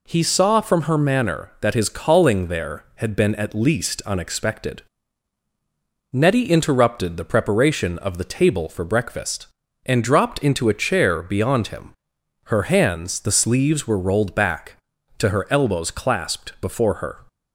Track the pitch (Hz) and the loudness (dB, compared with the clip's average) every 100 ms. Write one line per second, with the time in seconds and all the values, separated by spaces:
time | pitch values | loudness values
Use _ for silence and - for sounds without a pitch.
0 | _ 170 160 - 190 220 - 175 151 156 | _ -2 0 2 4 2 2 0 2 2
1 | 143 135 110 71 - _ 107 113 104 - | 2 2 0 -4 -10 _ 0 0 -2 -4
2 | - 170 156 98 87 85 76 73 _ - | 4 6 6 2 -2 -4 -6 -10 _ -8
3 | 113 98 104 107 104 107 123 135 - - | -6 0 0 0 -4 0 0 0 -4 -8
4 | - 95 82 - 110 - - - _ _ | -6 -6 -4 -4 -4 -4 -10 -10 _ _
5 | _ _ _ _ _ _ _ _ _ _ | _ _ _ _ _ _ _ _ _ _
6 | _ 127 165 240 220 165 156 127 117 - | _ 2 4 4 2 2 4 4 2 2
7 | 87 85 82 117 110 104 151 - 92 87 | -6 -6 -2 0 2 2 2 2 -4 -4
8 | 101 87 90 - 180 92 78 - 85 110 | -8 -6 -10 2 2 2 -6 -8 -2 -2
9 | - - - - - _ _ _ - 127 | -2 -10 -10 -10 -14 _ _ _ -2 0
10 | 117 151 233 - 147 131 113 104 - 185 | 2 2 2 0 -2 2 0 0 -2 2
11 | 117 82 87 101 110 131 98 - - _ | 2 0 -2 -2 0 0 -2 -10 -16 _
12 | _ _ _ _ - 107 - 190 131 85 | _ _ _ _ -2 -2 2 2 2 -2
13 | 87 - 107 - 113 127 143 156 117 101 | -8 -6 -2 0 2 2 2 -2 -2 -2
14 | 90 101 101 104 98 82 - _ _ _ | 2 0 0 0 0 -2 -10 _ _ _
15 | _ _ 107 98 - 143 127 87 85 - | _ _ -2 -2 0 0 2 -2 -4 -6
16 | 127 107 78 - - - 95 - 110 - | -4 -4 -4 -10 -12 -10 -10 -2 0 0
17 | - - - _ _ | -8 -12 -20 _ _